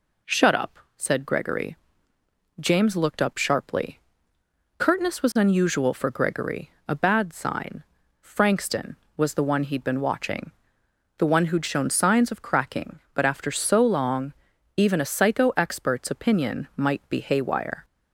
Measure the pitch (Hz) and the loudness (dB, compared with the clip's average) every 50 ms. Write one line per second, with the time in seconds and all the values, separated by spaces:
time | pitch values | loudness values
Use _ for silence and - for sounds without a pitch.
0 | _ _ _ _ _ - - - - 214 - - - - _ - _ _ _ _ | _ _ _ _ _ -6 2 4 4 4 4 2 -4 -6 _ -20 _ _ _ _
1 | - - 143 131 139 - - - - - - - - - - _ _ _ _ _ | -2 -2 -2 -2 0 -2 -4 -2 -2 -4 -4 -4 -6 -8 -10 _ _ _ _ _
2 | _ _ _ _ _ _ _ _ _ _ _ - 156 - 175 180 214 220 190 180 | _ _ _ _ _ _ _ _ _ _ _ -6 0 2 2 4 2 2 0 0
3 | 160 151 _ - 139 127 _ - - - 143 - - - - - - - - _ | -2 -2 _ -2 -4 -4 _ -4 0 0 0 0 0 -4 -4 -4 -4 -6 -10 _
4 | _ _ _ _ _ _ _ _ _ _ _ _ _ _ _ _ - 320 349 381 | _ _ _ _ _ _ _ _ _ _ _ _ _ _ _ _ 2 2 2 2
5 | 349 359 - - - 247 - 226 202 202 190 185 180 175 - 143 135 127 127 - | 0 -4 -2 0 -2 0 2 4 4 4 4 4 2 2 0 0 0 0 -2 -2
6 | - 135 - - - - - - - - - - - _ _ _ _ - 151 147 | -4 -4 -2 0 -2 -2 -2 -4 -6 -6 -6 -8 -10 _ _ _ _ -6 -2 2
7 | - 180 208 220 208 170 - - - - - - - - - - - _ _ _ | 2 2 2 2 0 -2 -8 -6 -6 -4 -4 -4 -8 -10 -14 -16 -18 _ _ _
8 | _ _ _ _ _ - - - 208 202 202 - - - - - - - - _ | _ _ _ _ _ -8 0 2 4 4 4 2 0 -4 -6 -6 -6 -10 -18 _
9 | _ _ _ - 151 147 - - 143 139 143 143 143 139 143 131 - 131 127 135 | _ _ _ -2 -2 0 0 -2 0 0 0 0 0 -2 -4 -4 -2 -2 -2 -2
10 | 139 135 - - - - - - - 165 _ _ _ _ _ _ _ _ _ _ | -2 -2 -4 -4 -6 -8 -8 -8 -10 -14 _ _ _ _ _ _ _ _ _ _
11 | _ _ _ - 165 151 156 160 170 160 175 170 160 - - 147 135 139 - - | _ _ _ -2 2 2 4 2 2 2 0 -2 -4 -2 -4 -2 -2 -2 0 2
12 | - 180 214 240 240 - 226 - - - - 139 135 - - - - - - - | 2 4 4 4 2 0 -2 -12 -4 0 0 0 0 -2 -8 -8 -8 -8 -16 -20
13 | _ _ _ - 139 135 139 - - 147 - - - - 202 220 247 240 196 147 | _ _ _ 0 0 0 -2 -2 -8 -6 -6 -4 0 2 4 4 4 4 2 0
14 | 131 123 131 131 135 139 - _ _ _ _ _ _ _ _ - 202 214 190 165 | 0 0 -2 -2 -4 -8 -12 _ _ _ _ _ _ _ _ 2 2 2 2 0
15 | 143 - - - 196 214 226 - 254 254 - - 175 - - - _ 135 127 120 | -2 -2 2 2 2 4 4 4 2 2 2 0 -2 -2 -4 -4 _ -2 -2 -2
16 | - - 135 _ - 240 220 180 135 110 - - 147 - _ - 139 139 143 - | -4 -8 -8 _ 0 2 2 2 2 -2 -4 -6 -10 -10 _ 0 0 0 0 -2
17 | _ _ - - - - 143 139 127 - - 65 - - - - - _ _ _ | _ _ -6 -6 -2 -2 -2 0 0 -2 -2 -4 -4 -6 -10 -12 -16 _ _ _
18 | _ _ | _ _